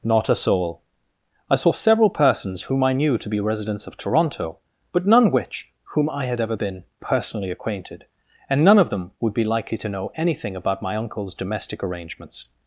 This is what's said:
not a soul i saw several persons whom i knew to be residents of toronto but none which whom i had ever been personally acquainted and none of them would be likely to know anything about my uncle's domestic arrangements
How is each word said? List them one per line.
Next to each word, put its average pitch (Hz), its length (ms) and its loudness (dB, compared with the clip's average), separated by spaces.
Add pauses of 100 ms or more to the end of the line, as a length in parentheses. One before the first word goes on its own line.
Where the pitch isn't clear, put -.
not 113 260 2
a 123 60 4
soul 90 460 0 (680)
i 139 60 4
saw 165 160 2
several 220 380 4
persons 110 540 0
whom 135 200 0
i 131 100 2
knew 139 240 2
to 107 120 -4
be 104 100 0
residents 107 480 -2
of - 100 -14
toronto 107 600 -2 (360)
but 180 120 0
none 214 260 6
which - 380 -2 (240)
whom 151 160 2
i 139 160 -4
had 123 140 -2
ever 113 160 0
been 98 300 -4 (180)
personally 110 480 -2
acquainted 92 560 -8 (440)
and 139 140 2
none 202 140 8
of 151 140 4
them 92 280 -4
would 110 140 0
be 113 120 0
likely 110 340 -2
to 110 100 -6
know 98 280 -4
anything 151 400 -2
about 95 260 -2
my 107 140 -4
uncle's 107 380 -6
domestic 101 480 -6
arrangements 87 680 -8 (180)